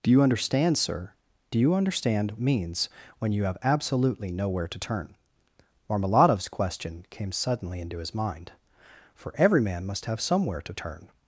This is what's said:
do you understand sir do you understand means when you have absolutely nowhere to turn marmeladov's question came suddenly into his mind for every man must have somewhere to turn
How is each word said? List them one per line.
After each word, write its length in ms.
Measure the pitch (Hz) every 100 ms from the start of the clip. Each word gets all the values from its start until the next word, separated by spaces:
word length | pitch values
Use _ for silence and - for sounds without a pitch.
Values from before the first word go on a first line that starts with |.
do 60 | -
you 140 | 131
understand 560 | 139 120 - 135 170 151
sir 340 | - 85 92 _ _ _ _
do 80 | 117
you 160 | 131
understand 600 | 185 190 - 123 107 104 110
means 500 | 127 131 85 85 - - - -
when 140 | 110
you 120 | 104
have 140 | 98 90
absolutely 680 | 131 147 - 127 131 107 98
nowhere 360 | 90 101 92 82
to 100 | 92
turn 380 | - 107 76 - _ _ _ _ _ _ -
marmeladov's 580 | 104 98 113 165 104 -
question 580 | - 92 - 85 85 -
came 220 | - 98
suddenly 480 | - - 123 90 90
into 180 | 85 87
his 160 | 82
mind 380 | 113 110 78 85 - _ _ - - - _
for 180 | - -
every 260 | 190 180
man 220 | 104 87
must 220 | 95 98 -
have 160 | 110
somewhere 400 | - 190 151 78
to 120 | -
turn 360 | - 82 78 87 _